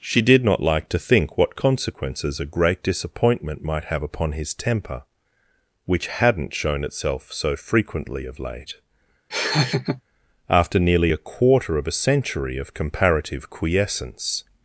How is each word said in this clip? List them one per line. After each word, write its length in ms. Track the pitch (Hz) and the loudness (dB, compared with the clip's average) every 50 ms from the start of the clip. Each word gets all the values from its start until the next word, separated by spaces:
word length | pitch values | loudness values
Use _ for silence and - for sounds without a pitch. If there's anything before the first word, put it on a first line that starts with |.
| - | -8
She 200 | - - 123 113 | 2 0 2 6
did 200 | 120 131 131 127 | 8 6 8 8
not 200 | 107 95 - - | 4 2 4 2
like 260 | 80 78 78 - _ | 2 2 0 0 _
to 100 | - 107 | -4 -4
think 380 | - - 127 107 78 - - | 2 4 4 4 4 2 2
what 180 | - 87 - - | 0 0 0 0
consequences 840 | - - 135 135 127 - - - - - 67 - - - 76 69 - | 0 2 2 2 2 -2 -8 -6 -6 -8 -8 -6 -4 -6 -6 -4 -4
a 60 | 73 | -8
great 360 | 71 - 85 82 85 90 - | -6 0 2 2 2 2 0
disappointment 800 | - 95 90 - - - _ - - 120 120 - - 78 73 - - | -2 -2 -2 -2 -6 -10 _ 2 2 2 2 2 -4 -8 -8 -6 -6
might 220 | 78 78 76 - | -4 -4 -4 -4
have 160 | - 82 71 | -4 -4 -4
upon 300 | 76 76 - - 85 78 | -4 -6 -4 -2 -2 -2
his 240 | 73 78 78 - - | -2 -4 -6 -8 -8
temper, 480 | - - 123 117 107 - - 76 64 - _ _ _ _ _ _ _ _ _ _ _ _ _ _ _ _ | -4 -2 -2 -2 -2 -4 -8 -12 -12 -12 _ _ _ _ _ _ _ _ _ _ _ _ _ _ _ _
which 220 | - 90 85 - | 0 0 0 0
hadn't 460 | - - - 120 120 113 87 67 - - | -6 -2 2 2 2 2 2 -6 -6 -6
shown 320 | - - 78 73 71 71 | -4 -2 -2 -2 -2 -4
itself 480 | - - - - 76 67 65 - _ - | -6 -8 -4 -4 -4 -4 -4 -8 _ -10
so 240 | - - 76 71 | -4 -4 -4 -4
frequently 680 | - - - - 117 104 - - 82 - - 65 67 65 | -4 -4 0 0 0 0 0 -6 -8 -6 -6 -8 -8 -8
of 160 | 64 67 71 | -10 -10 -10
late, 360 | 65 62 58 60 60 - - _ _ _ _ _ _ _ _ _ _ _ - - - - - 156 131 - - 131 - - 131 - _ _ _ _ _ _ _ _ _ - | -10 -10 -10 -10 -14 -16 -18 _ _ _ _ _ _ _ _ _ _ _ -8 -6 -4 0 0 0 0 0 -2 -4 -2 -4 -6 -6 _ _ _ _ _ _ _ _ _ 2
after 300 | 90 87 85 - - 95 | 2 2 2 4 2 2
nearly 320 | 87 87 87 85 82 85 | 4 4 4 4 4 2
a 80 | 78 - | 2 -2
quarter 580 | _ - - - 120 127 135 127 - - 82 | _ -16 -2 2 4 4 4 4 2 0 -4
of 100 | 76 71 | -2 -2
a 60 | 69 | -4
century 640 | - - - 131 143 143 - - - 76 69 65 64 | -6 -2 0 2 2 2 0 -2 -4 -4 -4 -4 -4
of 160 | 65 69 - | -6 -8 -8
comparative 760 | _ - 80 76 - - 98 90 82 76 73 - 73 67 - _ | _ -6 -6 -6 0 2 2 4 4 2 0 -4 -10 -10 -10 _
quiescence. 960 | - - - 82 85 95 101 107 - - 65 64 - - - - - - - _ _ _ | -8 -4 -2 2 2 2 0 0 -4 -8 -8 -10 -12 -10 -8 -8 -8 -8 -10 _ _ _